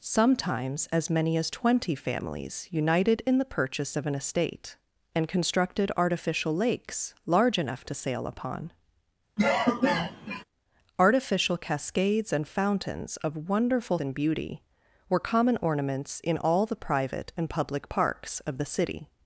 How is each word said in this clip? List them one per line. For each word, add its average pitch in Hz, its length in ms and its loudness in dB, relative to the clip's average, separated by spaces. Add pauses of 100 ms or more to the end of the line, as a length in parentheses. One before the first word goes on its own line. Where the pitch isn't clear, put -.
Sometimes 151 880 2
as 165 200 0
many 160 260 2
as 160 140 0
twenty 240 420 2
families 76 760 -6
united 175 560 2
in 262 100 4
the 262 80 2
purchase 139 500 -4
of 151 120 -2
an 143 80 0
estate, - 600 -4 (380)
and 160 140 0
constructed 185 680 0
artificial 170 600 0
lakes - 580 -4 (140)
large 208 320 4
enough 127 260 -4
to - 80 -8
sail 123 320 -4
upon. - 480 -8 (2250)
Artificial 190 580 4
cascades 196 760 0
and 151 160 0
fountains 196 760 -2
of 156 260 -4
wonderful 220 520 2
and 139 120 -4
beauty 147 480 -2 (460)
were 180 140 2
common 240 400 2
ornaments 139 580 -2
in 165 180 0
all 175 280 2
the 220 100 -4
private - 640 -2
and 165 120 -2
public 143 400 -4
parks - 520 -2
of 131 180 -6
the 147 80 -2
city. - 460 -4 (140)